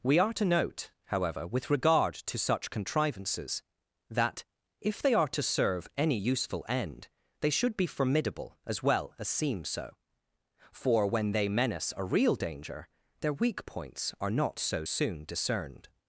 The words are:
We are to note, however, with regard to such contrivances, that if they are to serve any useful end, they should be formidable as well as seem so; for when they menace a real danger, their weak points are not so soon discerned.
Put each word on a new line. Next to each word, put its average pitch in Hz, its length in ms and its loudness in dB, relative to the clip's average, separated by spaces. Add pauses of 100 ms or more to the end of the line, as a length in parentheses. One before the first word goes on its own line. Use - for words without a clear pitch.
We 139 140 6
are 220 160 4
to 214 140 0
note, 170 460 0 (140)
however, 85 400 0
with 113 240 -2
regard 143 440 4
to - 240 -8
such - 320 0
contrivances, 104 920 -2 (480)
that 113 340 0 (360)
if - 220 -2
they 269 120 4
are 165 140 4
to - 140 -2
serve 95 460 0 (100)
any 147 180 2
useful 98 540 0
end, 95 400 -4 (320)
they 156 100 2
should 233 260 0
be 180 120 2
formidable 127 760 0
as 110 180 -4
well 107 340 2
as 107 100 -6
seem 104 360 -2
so; - 320 -8 (760)
for 113 360 2
when 107 240 2
they 104 160 2
menace 104 480 0
a 95 80 -4
real 165 320 2
danger, 78 520 -6 (340)
their 151 120 0
weak 208 320 -2
points - 540 -8
are 98 100 -2
not 127 300 0
so 80 260 -2
soon 85 400 -4
discerned. 82 640 -6 (220)